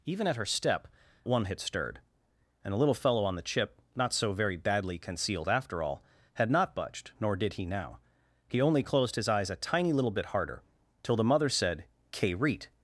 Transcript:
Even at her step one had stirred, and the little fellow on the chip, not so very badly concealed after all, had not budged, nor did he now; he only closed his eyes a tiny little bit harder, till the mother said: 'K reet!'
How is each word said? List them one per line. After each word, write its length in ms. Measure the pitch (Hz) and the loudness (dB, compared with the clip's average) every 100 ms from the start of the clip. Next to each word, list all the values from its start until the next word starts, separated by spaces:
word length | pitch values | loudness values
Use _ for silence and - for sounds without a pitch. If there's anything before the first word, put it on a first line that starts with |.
Even 220 | - 190 202 | -4 0 0
at 80 | |
her 100 | 120 | 0
step 420 | 101 - - 92 - _ - _ - | -2 0 0 0 -4 _ -20 _ 0
one 180 | 123 95 | 0 0
had 140 | 92 | -4
stirred, 400 | - 92 64 - _ _ _ _ _ _ | -4 -4 -4 -8 _ _ _ _ _ _
and 80 | 101 | -4
the 60 | 98 | 2
little 160 | 143 | 2
fellow 300 | 123 135 120 | 4 2 4
on 120 | 98 90 | 2 -2
the 60 | |
chip, 380 | - 127 104 - _ - | -2 -2 -2 -6 _ -4
not 180 | 123 | -2
so 180 | - 110 | 0 0
very 240 | 98 104 87 | 2 0 0
badly 420 | 104 104 95 87 | 0 0 0 -6
concealed 500 | - 82 - 92 80 | -8 -6 -2 -2 0
after 340 | 123 - 87 | 0 -2 -4
all, 200 | 76 69 _ _ _ | -4 -4 _ _ _
had 160 | - 113 | -2 2
not 240 | 160 190 | 2 0
budged, 380 | - 78 - - - | -4 -8 -10 -16 -4
nor 160 | 107 95 | -2 0
did 180 | 101 | -2
he 120 | - 90 | -2 -4
now; 340 | 98 80 - _ _ _ _ _ | -4 -6 -14 _ _ _ _ _
he 140 | 123 | 2
only 220 | 143 151 | 4 2
closed 340 | - 143 127 - | 2 0 2 0
his 120 | 107 | 0
eyes 220 | 104 95 | 0 0
a 60 | 92 | -6
tiny 380 | - 170 175 | -2 0 2
little 180 | 139 123 | 2 0
bit 140 | 101 - | -2 -2
harder, 360 | 101 76 64 _ _ _ _ | -2 -2 -8 _ _ _ _
till 120 | - 113 | 0 2
the 80 | |
mother 260 | 113 151 147 | 4 4 2
said: 360 | - 92 78 - _ _ | 2 0 -2 -8 _ _
'K 220 | - 101 | -2 -2
reet!' 360 | 87 147 104 - _ | 2 0 -2 -8 _